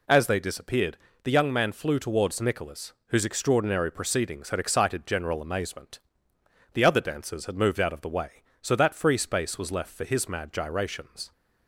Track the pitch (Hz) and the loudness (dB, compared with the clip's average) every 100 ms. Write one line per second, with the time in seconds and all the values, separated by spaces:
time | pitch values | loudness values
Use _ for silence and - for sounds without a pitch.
0 | - 139 117 101 92 - - 127 98 - | 6 4 6 0 0 -6 -2 0 0 -4
1 | _ _ 131 143 147 123 110 - 156 143 | _ _ 2 2 4 0 0 -2 -2 -2
2 | - 110 98 - 117 - 73 71 - _ | 0 2 2 0 -2 -2 -10 -12 -14 _
3 | _ 117 104 - - 123 104 95 85 - | _ 0 0 -2 2 2 4 0 0 -4
4 | 92 131 117 73 - 98 - 123 101 92 | -2 0 -2 -6 -4 -4 0 2 2 0
5 | - 98 85 80 78 92 87 - 73 - | -4 -2 -2 -4 -4 -4 -4 -10 -18 -20
6 | _ _ _ _ _ _ _ - 127 143 | _ _ _ _ _ _ _ 4 4 4
7 | - 73 - 82 87 92 107 92 87 78 | -2 -8 -10 -8 -8 2 2 4 0 -2
8 | 85 87 73 - _ _ - 123 156 - | -4 -4 -4 -12 _ _ -2 2 2 2
9 | 160 131 - 98 80 - 85 92 80 - | 2 2 0 -2 -2 -6 -4 -4 -6 -10
10 | 95 127 - 85 76 - 78 87 98 - | -2 -2 -2 -6 -6 -6 -2 -2 -2 -6
11 | 76 - - _ _ _ | -14 -14 -16 _ _ _